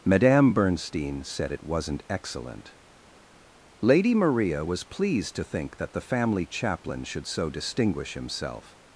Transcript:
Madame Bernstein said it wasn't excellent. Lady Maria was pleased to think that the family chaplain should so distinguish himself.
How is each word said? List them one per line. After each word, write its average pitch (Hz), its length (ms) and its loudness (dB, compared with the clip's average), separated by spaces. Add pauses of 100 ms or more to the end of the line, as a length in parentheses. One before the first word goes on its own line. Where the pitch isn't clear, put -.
Madame 127 480 6
Bernstein 82 720 0
said - 280 -6
it 71 120 -8
wasn't 78 460 -4
excellent. 62 640 -10 (1080)
Lady 185 340 6
Maria 113 500 2
was 87 200 -4
pleased 175 520 -2
to 87 80 -4
think 78 360 -6
that - 160 -8
the 87 80 -4
family 113 440 0
chaplain 78 580 -6
should 71 220 -8
so 85 240 -4
distinguish 73 640 -2
himself. 62 680 -10 (160)